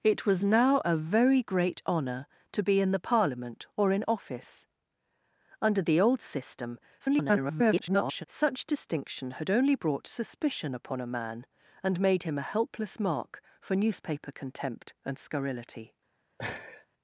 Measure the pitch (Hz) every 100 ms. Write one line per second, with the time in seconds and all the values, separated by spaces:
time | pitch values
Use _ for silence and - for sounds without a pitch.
0 | 214 202 214 185 196 220 262 277 - 160
1 | 156 214 247 269 - 185 180 - - 170
2 | 131 127 131 _ _ - 196 196 190 190
3 | - 233 175 123 120 117 - - 196 196
4 | 220 226 - 123 - - - _ _ _
5 | _ _ _ _ _ - 214 202 165 156
6 | 214 254 - 143 - - 120 120 _ _
7 | 269 285 143 208 135 156 233 185 - 196
8 | - - - - 294 254 - 294 - 156
9 | - - 127 127 160 214 277 269 160 139
10 | - - 226 - 302 - 147 127 - 127
11 | 123 123 113 113 127 _ _ - 190 180
12 | 196 185 175 143 135 214 233 - 214 -
13 | 196 139 - - _ _ - 190 220 -
14 | - 147 - - 135 - 135 120 - _
15 | - 131 - 147 135 123 117 - - _
16 | _ _ _ _ - - - - _ _